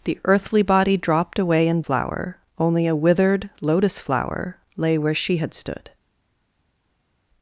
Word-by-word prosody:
The - - -3
earthly 200 +2 +3
body 195 0 +3
dropped 170 -1 -1
away 165 -4 +2
in 165 0 0
flower, 155 +6 -4 0.2
only 165 0 +1
a 160 -1 +1
withered 190 +5 +2
lotus 175 +6 +1
flower 145 +7 -4 0.2
lay 160 -1 +1
where 155 +1 -1
she 180 +3 0
had 155 -3 -5
stood. - - -9
170 Hz, 140 wpm, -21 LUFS, 160-190 Hz, 0.2 s, earthly